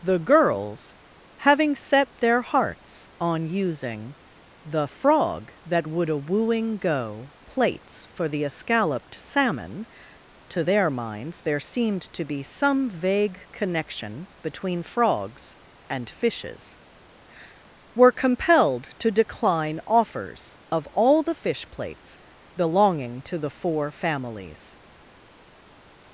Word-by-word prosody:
The 185 +1 +3
girls, 160 - +3 0.4
having 290 +1 +5
set 275 -1 +3
their 235 0 +4
hearts - - -2
on 165 -1 -1
using 145 - -4 0.5
the 155 -1 -1
"Frog 290 - +2
that 170 -2 0
would 165 +1 -2
a 155 - 0
wooing 220 +7 0
go" 135 - -3
plates 240 -5 -2
for 170 - -3
the 150 -1 -3
escalloped 220 - 0
salmon 245 -6 -1 0.6
(to 170 - -1
their 190 +1 +3
minds 120 +4 -7
there 150 -3 -1
seemed 210 - -2
to 170 - -3
be 145 -2 -6
some 270 - +1
vague 190 +1 -1
connection 160 - -5
between 175 +2 -5
frogs 165 - -1 0.3
and 125 -4 -5
fishes), 235 -1 -4 1.2
were 250 +1 +9
compelled 250 - +3
to 225 - +2
decline 165 -7 +1
offers 225 0 0 0.2
of 160 -3 -1
all 270 - +6
the 330 +2 -2
fish - - -4
plates - - -10 0.4
belonging 165 -8 +2
to 175 - -6
the 150 -3 -5
four 155 -4 -3
families. 120 - -6
175 Hz, 110 wpm, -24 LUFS, 145-225 Hz, 1.2 s, were